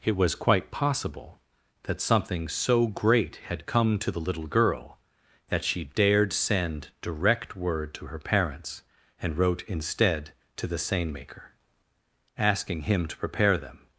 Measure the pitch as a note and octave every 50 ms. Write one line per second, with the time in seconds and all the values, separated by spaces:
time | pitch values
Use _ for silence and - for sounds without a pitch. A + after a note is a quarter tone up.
0 | - - G#2 F#2 F#2 E2+ - - - - G#2+ F#2+ - - - - D3 D3 C#3 -
1 | - - D2+ - - D#2+ - _ _ _ _ _ _ _ _ _ - - F2+ -
2 | - - A#2 G#2 F#2 - F#2 E2+ E2 D#2 - - - - B2 A#2+ A#2+ A2+ G2+ -
3 | - A2 A#2+ A#2+ G2 - - - - - F#2 F2 - - - A#2+ A#2 A2 G#2+ G2
4 | - - F#2 - E2 F#2 E2+ D#2+ D#2+ D#2 - A2+ A#2 G2+ D2 B1 B1 - - _
5 | _ _ _ _ _ _ _ _ _ _ F2 E2+ - - - F2+ D#2+ C#2+ - -
6 | G2+ G2+ G#2 G#2 G#2 G2 - - - - G#2+ F#2 F2 E2 D#2 D2+ D2+ - _ _
7 | - F2+ D#2+ D2+ E2+ G#2 A#2 - - - - F#2 F2+ F2+ E2 D#2 D2+ D2 - -
8 | - C#2 D2+ D#2 - - A2 G2+ F2+ D#2 C#2+ D#2+ - - - - _ _ _ _
9 | _ _ _ _ - E2+ D2+ E2 F2+ F2+ F2 E2+ - - F#2+ D#2+ D2+ - - -
10 | A#2 F#2+ E2+ D2+ D2 D2+ _ _ _ _ _ - - E2+ E2+ E2 - - G2+ F2+
11 | E2+ D#2+ D2 C#2 C2+ - - - - - _ _ _ _ _ _ _ _ _ _
12 | _ _ _ _ _ _ _ - G#2+ G#2 G2+ - - - F2+ D#2 D2+ G2+ G#2 F2+
13 | E2+ D#2+ - - - - - - G#2 G2+ F#2+ D#2 C#2+ C2 C2+ - _ _ _